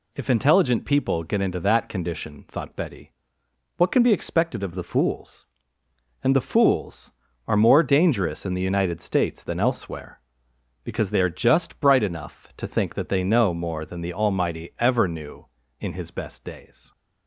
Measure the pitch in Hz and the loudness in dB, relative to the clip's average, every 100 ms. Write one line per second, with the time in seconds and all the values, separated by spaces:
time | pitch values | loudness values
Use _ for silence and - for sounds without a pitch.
0 | _ - 131 117 139 180 135 117 - 143 | _ -8 0 2 4 4 4 0 2 0
1 | 143 85 82 101 95 90 95 113 - 95 | 2 -2 -2 -2 0 0 2 0 0 -4
2 | 85 80 - 71 - 95 73 - 80 73 | -4 -6 -10 -14 -10 -10 -8 -8 -10 -10
3 | 73 _ _ _ _ _ _ _ - 247 | -18 _ _ _ _ _ _ _ 2 4
4 | 240 196 - 165 170 104 95 92 87 127 | 2 0 0 -2 -2 -4 -4 -6 -2 0
5 | 165 - - - _ _ _ _ _ _ | 0 -4 -12 -20 _ _ _ _ _ _
6 | _ _ 135 135 - 226 202 85 71 - | _ _ 2 2 2 4 4 2 -4 -16
7 | - _ _ _ - 107 113 139 135 139 | -20 _ _ _ 0 4 6 6 4 4
8 | 175 110 85 73 95 90 92 98 95 85 | 4 2 -2 -2 -4 -2 0 2 0 -2
9 | - 147 95 - - 87 110 131 - 73 | -2 0 0 -4 -6 0 0 -2 -8 -10
10 | - - _ _ _ _ _ _ - 117 | -10 -20 _ _ _ _ _ _ -8 -4
11 | 98 101 92 85 117 160 - - 143 135 | 0 0 0 0 2 2 0 0 2 4
12 | 101 85 - - - - 101 - 95 - | 2 -4 -10 -16 -20 -10 -4 -2 -2 -4
13 | 90 95 92 117 104 85 85 80 78 87 | -2 -2 2 2 2 0 -4 -6 -6 -6
14 | 85 85 107 95 87 82 82 - 123 123 | -6 -2 0 0 -2 -4 -10 -2 0 2
15 | 95 80 73 73 - _ _ _ 101 85 | 0 -2 -8 -12 -20 _ _ _ -8 -6
16 | 82 - 76 - - 76 - - - _ | -6 -6 -8 -10 -12 -12 -16 -20 -20 _
17 | _ _ | _ _